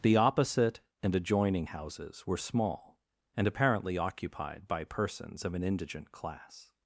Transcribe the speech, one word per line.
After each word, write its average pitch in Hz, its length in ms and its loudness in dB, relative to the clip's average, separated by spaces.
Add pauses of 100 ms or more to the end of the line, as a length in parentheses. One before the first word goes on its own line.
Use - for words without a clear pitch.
The 110 140 8
opposite 123 600 4 (240)
and 95 100 2
adjoining 95 520 2
houses - 640 -10
were 90 100 0
small, - 640 -4 (360)
and 101 120 0
apparently 104 500 0
occupied 85 720 -6
by 80 160 -4
persons - 580 -6
of 87 120 -4
an 90 100 -2
indigent 85 480 -4
class. - 580 -12 (140)